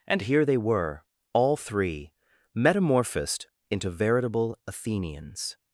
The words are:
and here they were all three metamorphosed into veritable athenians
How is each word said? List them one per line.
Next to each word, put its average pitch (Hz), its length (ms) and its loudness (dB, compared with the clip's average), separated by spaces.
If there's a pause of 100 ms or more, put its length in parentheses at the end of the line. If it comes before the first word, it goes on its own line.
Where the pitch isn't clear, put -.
and 185 160 0
here 143 220 4
they 135 140 2
were 95 460 0 (300)
all 131 220 4
three 90 580 -4 (400)
metamorphosed 131 960 2 (220)
into 98 200 -2
veritable 113 760 0
athenians 85 920 -8 (160)